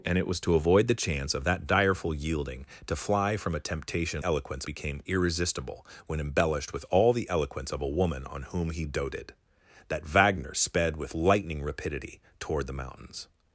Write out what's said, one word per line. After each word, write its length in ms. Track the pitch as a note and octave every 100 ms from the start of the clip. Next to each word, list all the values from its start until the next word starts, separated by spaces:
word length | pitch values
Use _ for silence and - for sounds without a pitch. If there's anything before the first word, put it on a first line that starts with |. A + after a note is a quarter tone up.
And 120 | F2+ F2+
it 100 | F2+
was 120 | F2+
to 160 | - E2
avoid 320 | D#2+ F#2+ A#2+
the 60 |
chance 400 | A#2+ - C#2+ C#2
of 100 | -
that 240 | D2+ F2 D2+
direful 460 | G2 G2 F#2 F2
yielding 520 | D2+ D2+ D#2 C2+ C2 C#2 - -
to 100 | E2
fly 400 | - G2+ G2+ A2
from 180 | F#2+
a 60 | D#2+
temptation 640 | - D#2+ - F2 E2+ D#2
eloquence 420 | F2 D2+ - C2+
became 380 | - D2 D2+ C#2+ -
irresistible 760 | F#2 F2 E2 E2+ - B1+ - - - -
when 140 | D#2
embellished 520 | D2 C#2+ E2 D2+ -
with 120 | - -
all 220 | F#2 A#2
the 160 | A#2+ F#2
eloquence 420 | F2 C#2+ - C2+
of 100 | C#2
a 80 | C#2+
woman 360 | D#2 F2+ C2+
on 180 | C2+ C#2
whom 280 | C#2+ F2+ E2
he 140 | D#2+
doted, 480 | D2+ C#2 C#2 - - - _ _ _ - _
that 180 | - D#2
Wagner 480 | F#2 G2+ F#2+ -
sped 420 | - - F2 E2 D#2
with 180 | D2
lightning 480 | D#2+ E2+ G#2 E2 D2+
rapidity 580 | C#2+ C2+ - D2 - - _ _
toward 280 | - D2+ C2+
the 60 |
mountains. 560 | C2+ C2 - - - - _ _